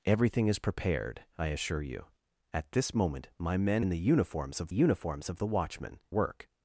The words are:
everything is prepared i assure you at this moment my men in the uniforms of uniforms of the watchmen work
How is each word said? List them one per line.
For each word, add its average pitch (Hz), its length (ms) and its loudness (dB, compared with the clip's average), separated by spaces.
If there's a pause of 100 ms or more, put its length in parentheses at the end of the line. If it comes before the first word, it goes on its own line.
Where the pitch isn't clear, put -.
everything 110 440 4
is 104 100 2
prepared 71 640 -2 (160)
i 80 100 0
assure 76 360 -2
you 60 220 -8 (460)
at 80 200 -6
this - 240 -2
moment 78 420 0
my 85 200 0
men 101 280 2
in 95 120 2
the 85 80 0
uniforms 87 600 0
of 82 120 -6
uniforms 90 560 0
of 87 120 -8
the 104 80 -2
watchmen - 540 -4 (100)
work - 360 -2 (180)